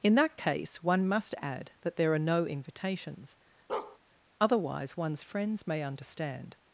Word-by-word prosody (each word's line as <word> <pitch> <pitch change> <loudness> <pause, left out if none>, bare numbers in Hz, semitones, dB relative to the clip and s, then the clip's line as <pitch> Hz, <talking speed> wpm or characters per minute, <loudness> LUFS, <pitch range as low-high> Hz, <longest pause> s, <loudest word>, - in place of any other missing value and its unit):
In 210 +1 +8
that 310 +3 +6
case - - -1
one 185 +2 +4
must 210 +2 +1
add 140 -2 -6
that 170 - -3
there 160 -1 +5
are 155 - +3
no 165 +2 +3
invitations, 180 +7 -6 1.0
otherwise 185 - +2
one's 155 -3 -2
friends 205 0 -3
may 155 -2 -1
understand. 140 +1 -6
170 Hz, 145 wpm, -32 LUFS, 150-205 Hz, 1.0 s, In